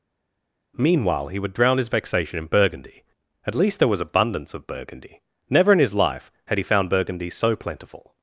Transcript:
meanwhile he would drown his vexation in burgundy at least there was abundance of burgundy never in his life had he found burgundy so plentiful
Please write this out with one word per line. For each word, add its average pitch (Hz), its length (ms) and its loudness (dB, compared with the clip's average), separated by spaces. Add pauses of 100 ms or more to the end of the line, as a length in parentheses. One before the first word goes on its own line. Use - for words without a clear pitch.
(760)
meanwhile 101 520 0
he 92 100 -6
would 98 140 -4
drown 127 240 2
his 120 120 -2
vexation 90 500 -2
in 80 80 -8
burgundy 80 560 0 (440)
at 104 80 -6
least 190 240 0
there 135 100 4
was 98 120 0
abundance 85 540 -2
of 76 120 -14
burgundy 65 540 -14 (280)
never 180 240 4
in 185 60 6
his 110 160 2
life 76 360 0 (160)
had 104 100 0
he 95 60 -2
found 95 280 2
burgundy 90 400 -2
so 113 260 0
plentiful - 560 -12 (100)